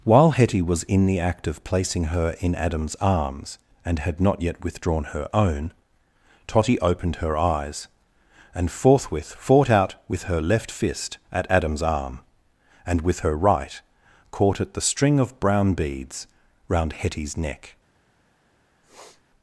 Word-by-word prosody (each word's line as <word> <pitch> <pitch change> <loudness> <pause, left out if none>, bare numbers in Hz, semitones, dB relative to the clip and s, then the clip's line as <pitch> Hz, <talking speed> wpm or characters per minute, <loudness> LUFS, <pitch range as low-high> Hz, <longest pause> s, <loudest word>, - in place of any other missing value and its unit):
While 150 +9 +8
Hetty 115 - +3
was 85 -1 -1
in 95 -1 +3
the 95 -1 +1
act 85 0 -3
of 80 +1 -8
placing 90 0 -1
her 85 0 -2
in 90 0 -1
Adam's 80 -3 -3
arms, 80 -9 -2 0.3
and 85 -1 -2
had 75 - -5
not 95 -2 +2
yet 85 +2 -4
withdrawn 80 -2 -3
her 75 -2 -7
own, 85 -7 +1 0.7
Totty 115 +2 +3
opened 90 -2 -1
her 80 -3 -3
eyes, 75 -3 -2 0.7
and 90 -1 -2
forthwith 130 - +2
fought 135 0 +5
out 100 -4 +4
with - - -5
her 85 -2 -2
left 110 +7 0
fist - - -4
at - - -3
Adam's 80 -4 +2
arm, 70 -6 -3 0.7
and 85 -1 0
with 90 +1 -1
her 75 -1 0
right 100 +2 +1 0.5
caught 100 -2 +1
at - - -4
the - - -7
string 145 0 +3
of 130 0 -1
brown 100 -1 +3
beads 70 -6 -6 0.4
round 80 -3 0
Hetty's 75 -2 -6
neck. 75 -4 -8
85 Hz, 150 wpm, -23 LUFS, 80-100 Hz, 0.7 s, While